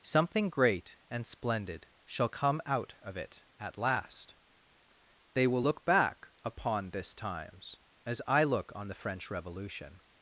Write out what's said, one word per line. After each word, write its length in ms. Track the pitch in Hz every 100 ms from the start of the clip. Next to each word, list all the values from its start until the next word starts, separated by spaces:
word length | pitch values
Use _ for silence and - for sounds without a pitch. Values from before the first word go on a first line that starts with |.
Something 480 | - 156 170 214 202
great 480 | - 127 92 - - _
and 160 | 120
splendid 640 | 120 - 120 110 95 82 - _
shall 240 | - - 120
come 340 | - 143 151
out 300 | - 135 - -
of 160 | 107 92
it 260 | - - - _
at 180 | 104 -
last. 580 | 120 123 - - - - _ _ _ _ _ _ _ _ _
They 120 | 131
will 180 | 127 123
look 220 | 135 - -
back 420 | 185 123 - - _ 117
upon 460 | - 123 107 95
this 220 | 98 87
times 640 | - 107 85 78 - - - _ _ 120
as 160 | 120 -
I 160 | 139
look 280 | 151 117 - 101
on 120 | 98
the 60 |
French 360 | 92 107 92 -
Revolution." 680 | 92 85 90 101 - 73 87 _ _